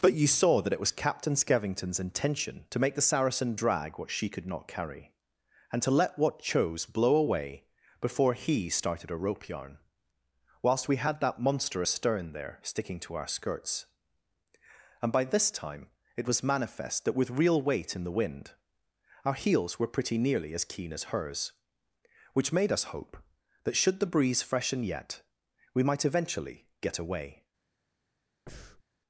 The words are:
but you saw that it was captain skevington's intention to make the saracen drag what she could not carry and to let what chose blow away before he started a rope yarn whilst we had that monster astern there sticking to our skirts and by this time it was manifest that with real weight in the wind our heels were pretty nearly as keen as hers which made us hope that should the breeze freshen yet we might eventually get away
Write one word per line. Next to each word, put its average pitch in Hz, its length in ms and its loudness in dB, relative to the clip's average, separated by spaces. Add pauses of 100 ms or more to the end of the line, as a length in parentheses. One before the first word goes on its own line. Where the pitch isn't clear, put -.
but 196 140 6
you 151 100 4
saw 143 380 6
that 98 100 2
it 80 60 -2
was - 120 0
captain - 440 -2
skevington's 101 640 0
intention - 720 -2
to - 80 0
make 135 160 2
the - 80 2
saracen 131 520 2
drag 98 460 0
what 82 100 -8
she - 200 -2
could 87 160 -6
not 90 240 -6
carry 71 440 -8 (600)
and 120 100 0
to 131 80 2
let 151 260 4
what 147 220 0
chose 85 460 0
blow 120 320 4
away 82 480 -2 (340)
before 127 340 2
he 117 360 -2
started - 420 -2
a 85 60 -4
rope 98 320 -4
yarn 69 300 -10 (840)
whilst 127 240 2
we 143 80 4
had 147 240 -2
that 127 220 0
monster 131 420 0
astern 90 520 0
there 73 280 -8
sticking - 380 -6
to - 160 -10
our 73 120 -6
skirts - 600 -6 (1120)
and 117 100 0
by 131 140 2
this 208 240 2
time 73 400 -8 (260)
it 117 120 -4
was 120 160 2
manifest 131 600 -2
that 113 100 2
with 123 160 2
real 160 280 4
weight 131 360 -2
in 92 80 -4
the 87 140 -2
wind 73 340 -2 (760)
our 135 80 2
heels 131 460 0
were 117 80 2
pretty 117 320 -2
nearly 113 340 0
as 82 100 -4
keen 85 300 -8
as 73 120 -6
hers 76 480 -4 (840)
which 135 180 2
made 190 180 2
us - 240 0
hope - 220 -12 (460)
that 117 120 -2
should 190 240 2
the 180 140 0
breeze 131 300 4
freshen 127 400 -2
yet 87 400 -6 (500)
we 127 80 4
might 139 240 2
eventually 131 640 -2 (140)
get - 180 -2
away 82 480 -6 (1600)